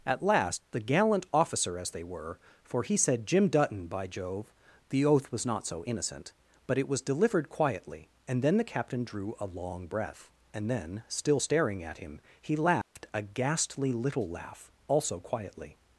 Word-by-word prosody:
At 130 Hz, +5 st, 0 dB
last 210 Hz, +2 st, +3 dB
the 125 Hz, -, -3 dB
gallant 195 Hz, -, +4 dB
officer 150 Hz, -, +3 dB
as 90 Hz, -, -4 dB
they -, -, -9 dB
were, 90 Hz, +1 st, -10 dB, 0.2 s
for 120 Hz, -1 st, -2 dB
he 210 Hz, -, 0 dB
said 125 Hz, -, +4 dB
'Jim 190 Hz, +3 st, +6 dB
Dutton, 110 Hz, -, +2 dB
by 95 Hz, +2 st, -5 dB
Jove!' 95 Hz, +3 st, -8 dB, 0.4 s
The 135 Hz, +1 st, +3 dB
oath 145 Hz, -2 st, +5 dB
was 120 Hz, -1 st, -2 dB
not 110 Hz, -5 st, -2 dB
so 85 Hz, 0 st, -7 dB
innocent; 115 Hz, -2 st, -4 dB, 0.3 s
but 130 Hz, -, +1 dB
it 135 Hz, -, 0 dB
was 140 Hz, -3 st, -1 dB
delivered 175 Hz, +2 st, +2 dB
quietly; -, -, -2 dB, 0.2 s
and 125 Hz, -2 st, -1 dB
then 150 Hz, +8 st, +5 dB
the 235 Hz, -, +4 dB
captain 120 Hz, -, -4 dB
drew 105 Hz, -1 st, -7 dB
a 105 Hz, -, -4 dB
long 90 Hz, -1 st, -9 dB
breath, 85 Hz, -, -6 dB, 0.2 s
and 105 Hz, +2 st, -3 dB
then, 105 Hz, -3 st, -5 dB
still 145 Hz, -2 st, +2 dB
staring 125 Hz, -, +2 dB
at 80 Hz, -2 st, -10 dB
him, 75 Hz, 0 st, -14 dB, 0.2 s
he 155 Hz, -, -1 dB
laughed 170 Hz, +2 st, +1 dB
a 105 Hz, -, -1 dB
ghastly 135 Hz, +5 st, 0 dB
little 125 Hz, -, -2 dB
laugh, 85 Hz, -1 st, -12 dB, 0.2 s
also -, -, +2 dB
quietly. -, -, -8 dB
125 Hz, 180 wpm, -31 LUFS, 100-150 Hz, 0.4 s, Jim